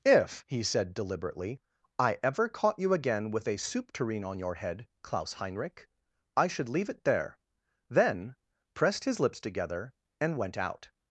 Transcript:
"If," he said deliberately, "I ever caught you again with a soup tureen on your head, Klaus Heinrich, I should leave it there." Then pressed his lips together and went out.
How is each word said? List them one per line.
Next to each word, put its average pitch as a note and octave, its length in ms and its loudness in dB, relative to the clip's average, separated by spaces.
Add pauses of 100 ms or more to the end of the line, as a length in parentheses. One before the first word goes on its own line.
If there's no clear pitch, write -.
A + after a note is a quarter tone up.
"If," A#3 440 6
he B2 160 -2
said G2 320 0
deliberately, F#2 680 -4 (380)
"I A#2+ 240 4
ever F3+ 260 2
caught - 300 0
you F#3+ 140 2
again A#2 360 0
with G#2+ 180 -2
a G#2 100 0
soup - 360 -6
tureen A2 320 -2
on F#2+ 140 -6
your F2+ 160 -2
head, G2 320 -6 (160)
Klaus D#2+ 300 -4
Heinrich, G2 540 -8 (480)
I D#3 120 4
should D3 220 -4
leave F3+ 200 -2
it - 140 -12
there." G#2+ 340 2 (520)
Then B2+ 460 2 (380)
pressed F#3 300 2
his C4 160 0
lips C3+ 200 2
together F#2 540 -4 (260)
and D#3+ 200 0
went F#2+ 180 -2
out. - 320 -4 (200)